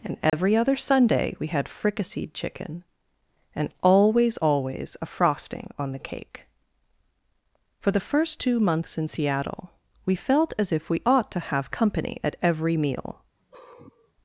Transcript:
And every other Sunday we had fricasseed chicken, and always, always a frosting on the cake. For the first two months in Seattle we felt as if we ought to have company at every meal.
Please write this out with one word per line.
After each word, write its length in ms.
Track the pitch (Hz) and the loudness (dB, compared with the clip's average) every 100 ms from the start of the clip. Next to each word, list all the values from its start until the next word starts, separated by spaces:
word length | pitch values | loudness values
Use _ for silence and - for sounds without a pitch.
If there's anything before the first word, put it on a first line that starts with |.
And 140 | - - | -8 -2
every 320 | 156 156 190 | 0 2 2
other 200 | 220 240 | 2 2
Sunday 600 | 269 - 269 240 139 - - | 0 2 4 6 4 0 -4
we 80 | 147 | -4
had 200 | 143 139 | -2 -4
fricasseed 680 | - 208 208 - - 156 | -2 -4 -2 -6 -6 -8
chicken, 500 | - - - - 175 _ _ _ _ _ _ _ | -8 -8 -8 -10 -10 _ _ _ _ _ _ _
and 140 | - 151 _ | -6 -6 _
always, 540 | 185 190 214 226 240 - | 4 6 6 4 2 2
always 600 | 156 143 131 131 139 - | 0 2 -2 -6 -10 -10
a 40 | - | -12
frosting 640 | - 170 147 - - - - | 0 0 0 -8 -10 -10 -6
on 140 | 139 | -6
the 80 | 135 | -6
cake. 460 | - - - - - _ _ _ _ _ _ _ _ _ _ _ _ _ | -8 -10 -12 -20 -20 _ _ _ _ _ _ _ _ _ _ _ _ _
For 120 | 208 | 0
the 80 | 190 | 0
first 400 | - 294 320 - | 0 0 0 0
two 200 | 254 240 | 0 2
months 380 | 202 160 165 - | 2 0 -2 -4
in 100 | 156 | -4
Seattle 680 | - 143 139 - - - _ _ _ - | -2 -2 0 -4 -8 -14 _ _ _ -2
we 100 | 190 | -2
felt 380 | - 285 320 - | 2 2 2 0
as 140 | 202 | -2
if 180 | 156 - | -2 0
we 120 | 165 233 | -2 2
ought 240 | 262 - | 2 0
to 80 | 175 | -6
have 300 | - 139 135 | -2 -4 -4
company 480 | - 220 - - - | 0 0 0 -4 -4
at 140 | - - | -4 0
every 360 | 175 156 165 165 | -2 0 0 0
meal. 440 | 147 - 50 - _ _ _ - - - - _ _ _ | 0 -2 -8 -12 _ _ _ -20 -20 -20 -20 _ _ _